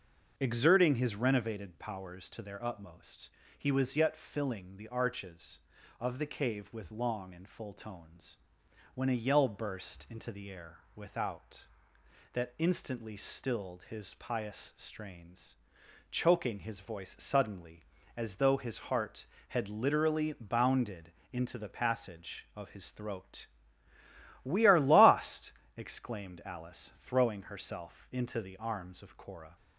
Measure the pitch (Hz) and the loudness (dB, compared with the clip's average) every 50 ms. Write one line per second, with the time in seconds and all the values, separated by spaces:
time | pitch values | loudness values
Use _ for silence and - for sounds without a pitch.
0 | _ _ _ _ _ _ _ _ 135 120 113 120 120 156 185 190 180 160 135 113 | _ _ _ _ _ _ _ _ 0 0 2 4 6 8 8 8 8 6 6 4
1 | 127 120 104 101 120 131 135 123 101 113 107 98 101 95 85 _ - - 101 95 | 2 0 0 2 4 4 4 4 2 0 -4 -4 -8 -10 -12 _ -8 -8 -6 -6
2 | 95 87 90 92 - - - - 101 98 98 101 120 120 - - 101 87 82 - | -6 -8 -10 -10 -12 -10 -10 -10 -8 -8 -8 -4 -4 -6 -6 -6 -12 -14 -14 -16
3 | - - - - - - _ _ - - - _ - 143 135 135 131 127 - 147 | -18 -18 -18 -18 -18 -20 _ _ -20 -20 -20 _ -2 2 2 2 2 2 2 2
4 | 156 156 - - - - - 147 143 135 117 98 90 92 95 95 107 - 123 123 | 2 2 2 -6 -20 -8 -4 -2 -2 -2 -2 -4 -8 -12 -14 -14 -12 -6 0 0
5 | 127 120 - - - 90 85 85 - - - - _ _ _ - - - - _ | 0 0 0 -4 -10 -10 -14 -14 -16 -16 -16 -16 _ _ _ -20 -20 -20 -10 _
6 | 117 127 123 131 151 147 - - 147 123 107 104 98 - - 117 90 - 110 110 | -2 -2 0 -2 -4 -6 -2 0 0 0 0 -2 -8 -10 -10 -12 -10 -10 -6 -2
7 | 120 120 113 104 95 92 90 87 92 - - - 110 104 95 - - 107 95 85 | 0 0 0 -2 -6 -10 -12 -16 -16 -18 -12 -10 -10 -10 -10 -10 -12 -12 -12 -12
8 | 82 78 82 87 - - - _ _ _ _ _ _ _ _ - - - - 127 | -16 -20 -20 -18 -18 -18 -18 _ _ _ _ _ _ _ _ -20 -20 -12 -6 -2
9 | 131 131 127 120 113 131 139 147 139 117 104 - 113 104 95 92 - - - - | 0 0 0 2 2 4 6 6 4 4 0 -4 -4 -4 -4 -6 -8 -10 -10 -12
10 | - - 117 113 - - 98 101 101 101 95 90 82 82 80 - _ _ _ 107 | -12 -12 -12 -10 -8 -8 -8 -8 -10 -10 -10 -12 -12 -14 -18 -20 _ _ _ -12
11 | 104 101 - 120 107 98 87 80 _ _ - - - _ - _ _ _ _ _ | -12 -8 -4 -2 -2 -2 -4 -8 _ _ -20 -20 -20 _ -20 _ _ _ _ _
12 | _ - - - - _ - 123 123 - - - 160 175 180 - - - 131 117 | _ -20 -20 -20 -20 _ -2 -2 -2 -2 -2 0 2 2 2 0 -2 -6 -6 -6
13 | 110 110 107 101 - - - - - 135 123 107 98 92 90 90 - - 120 110 | -6 -10 -8 -6 -6 -4 -6 -4 -2 0 0 0 -2 -6 -10 -12 -12 -10 -8 -6
14 | 101 - - _ - - 120 113 107 104 101 - - - - - - - - - | -6 -6 -8 _ -6 -4 -4 -4 -4 -4 -8 -10 -12 -12 -14 -14 -16 -14 -12 -10
15 | 107 98 92 87 85 85 90 - - - - _ _ _ _ _ - - - - | -12 -12 -12 -14 -16 -16 -16 -14 -16 -16 -16 _ _ _ _ _ -20 -20 -20 -20
16 | _ _ - - - 165 175 170 - 127 104 98 85 107 104 - - - 110 98 | _ _ -6 2 6 6 4 6 4 -4 -4 -4 -8 -8 -10 -10 -8 -8 -8 -8
17 | 95 - - - - - - 139 127 110 101 90 85 82 82 80 - - _ - | -8 -10 -8 -6 -4 4 4 4 4 4 -2 -10 -12 -16 -18 -20 -20 -20 _ -20
18 | - - - 120 117 107 95 - 135 135 135 131 - 120 107 - - - 131 120 | -20 -14 -6 -6 -4 -4 0 2 4 4 4 4 0 -6 -6 -6 -4 -2 0 0
19 | 110 104 - - - _ - - - _ - 127 107 98 104 107 117 139 147 151 | 0 -2 -8 -16 -16 _ -20 -20 -20 _ -2 -2 -2 -2 -4 0 0 2 2 4
20 | 156 160 156 156 156 156 151 - 110 98 - 117 123 131 131 131 123 110 95 85 | 2 2 2 2 0 -2 -4 -6 -6 0 2 4 4 6 6 4 2 0 -4 -10
21 | 82 - _ _ _ _ - 123 127 - - 113 104 95 - - 120 117 117 - | -12 -18 _ _ _ _ -4 -4 -2 -2 -4 -8 -8 -8 -4 0 0 0 0 0
22 | - - 85 82 - - - - - _ _ 107 101 - - 101 - - - - | -4 -10 -12 -12 -12 -12 -12 -12 -14 _ _ -12 -12 -10 -10 -10 -10 -10 -10 -8
23 | 107 107 98 92 - _ - - - _ _ _ _ _ _ _ _ _ - - | -6 -6 -6 -8 -10 _ -16 -16 -16 _ _ _ _ _ _ _ _ _ -20 -20
24 | - - - - - - - - - 131 151 214 226 208 185 160 139 135 147 185 | -20 -20 -20 -20 -20 -20 -20 -12 -6 -2 2 6 8 8 8 8 8 10 10 12
25 | 226 185 117 101 - - - - - - - - _ - _ - 107 - - - | 12 12 10 8 2 -4 -4 -4 -6 -10 -14 -16 _ -18 _ -12 -8 -8 -8 -8
26 | - - 113 104 101 92 90 87 - 98 90 85 82 87 90 - - - - - | -6 -6 -6 -6 -6 -10 -12 -10 -10 -10 -10 -8 -10 -12 -10 -10 -10 -10 -12 -16
27 | - - 127 127 127 117 107 101 98 - 104 101 - - 110 90 85 - - - | -10 0 4 4 4 4 2 -4 -8 -10 -8 -6 -4 -4 -4 -6 -8 -12 -14 -20
28 | - - - 127 123 117 - 117 98 95 95 92 110 113 110 98 87 92 90 - | -18 -8 -4 -4 -4 -2 -2 -4 -4 -4 -10 -8 -4 -4 -4 -4 -6 -10 -12 -12
29 | 101 92 - - - - 95 85 78 78 87 _ _ _ _ | -14 -16 -18 -16 -14 -12 -12 -12 -14 -16 -18 _ _ _ _